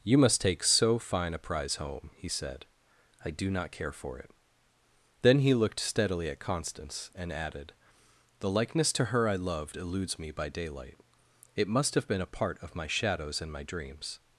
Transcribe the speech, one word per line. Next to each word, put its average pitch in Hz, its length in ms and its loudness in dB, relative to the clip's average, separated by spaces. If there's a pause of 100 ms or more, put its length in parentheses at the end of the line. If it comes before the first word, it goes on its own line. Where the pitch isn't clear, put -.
"You 113 140 6
must 131 240 6
take 90 220 2
so 113 340 6
fine 87 360 -2
a 80 60 -6
prize 73 360 -4
home," 71 400 -8
he - 120 -12
said. 67 380 -6 (580)
"I 90 60 -4
do 95 220 -2
not 90 200 -2
care 76 200 -6
for 67 260 -10
it." - 140 -16 (920)
Then 127 180 8
he 135 140 6
looked 110 260 2
steadily 92 500 0
at 73 100 -8
Constance - 760 -6
and 87 180 -8
added: 73 420 -8 (680)
"The 101 100 -2
likeness 117 440 2
to 131 120 2
her 117 220 2
I 101 80 2
loved 87 420 -4
eludes 90 420 -4
me 78 120 -8
by 76 180 -6
daylight. 73 480 -8 (600)
It 104 120 2
must 127 280 0
have 143 120 0
been 98 140 0
a 87 40 -2
part - 360 -4
of - 140 -12
my 80 100 -4
shadows 80 560 -2
and 80 100 -8
my 73 120 -8
dreams." 73 560 -10 (180)